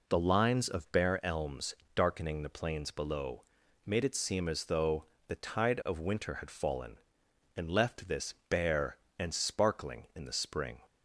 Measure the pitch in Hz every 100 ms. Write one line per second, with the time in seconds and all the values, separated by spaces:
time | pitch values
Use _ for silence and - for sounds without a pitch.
0 | _ 87 87 95 113 127 120 92 - 90
1 | 90 92 90 80 76 69 - - _ -
2 | 87 - 80 76 73 - 82 78 76 -
3 | 76 73 67 60 _ _ _ _ - 107
4 | 135 - - 95 85 80 - 80 80 78
5 | - _ - 82 - - 113 123 - 82
6 | 82 107 - 71 - - 76 65 60 -
7 | _ _ _ _ _ - 82 95 120 -
8 | 92 73 - - _ 87 85 76 67 -
9 | _ - 87 - - - 107 - 71 58
10 | - - 67 - - 78 67 - - _